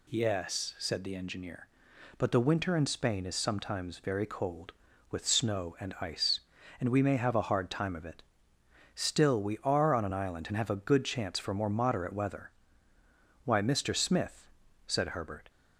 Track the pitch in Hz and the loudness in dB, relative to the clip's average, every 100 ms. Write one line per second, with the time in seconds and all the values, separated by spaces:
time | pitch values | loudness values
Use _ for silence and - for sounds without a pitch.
0 | - 110 113 98 82 - - - - 98 | -4 0 0 0 -2 -6 -6 -6 -4 -4
1 | 95 95 92 95 90 82 - _ - - | -4 -6 -6 -8 -10 -12 -18 _ -20 -20
2 | - - 123 127 123 165 185 170 139 - | -20 -2 4 4 4 2 2 2 2 2
3 | 127 101 90 - - 104 - 101 90 - | 0 0 -4 -2 -2 -2 -2 -4 -4 -6
4 | - 98 107 - 95 85 87 _ _ _ | -4 -2 -2 -2 -4 -4 -16 _ _ _
5 | _ - - - 113 101 85 - 98 - | _ -6 0 2 2 -2 -4 -8 -10 -6
6 | 90 76 - - _ - - - 123 135 | -8 -4 -2 -2 _ -20 -20 -4 2 4
7 | 139 135 123 113 - 101 92 - 98 85 | 4 2 2 2 2 0 0 -4 -4 -4
8 | 82 - _ _ _ _ _ - - - | -10 -14 _ _ _ _ _ -20 -20 -6
9 | - - 151 117 101 107 135 147 156 123 | -2 4 6 4 0 -2 2 4 4 4
10 | 101 95 95 82 82 107 113 101 - 139 | 2 -2 -2 -4 -4 -2 0 -2 4 2
11 | 120 - 95 - - 98 107 104 123 110 | 2 -4 -4 -4 -4 -2 0 2 0 0
12 | 87 98 101 85 - _ _ _ _ _ | -2 -2 -4 -4 -14 _ _ _ _ _
13 | _ _ _ _ - 107 107 - - - | _ _ _ _ 0 2 4 0 0 -2
14 | - 180 107 - - - - _ - - | 2 2 0 -8 -20 -20 -20 _ -4 -2
15 | 87 92 80 80 - _ _ | -2 -4 -8 -10 -16 _ _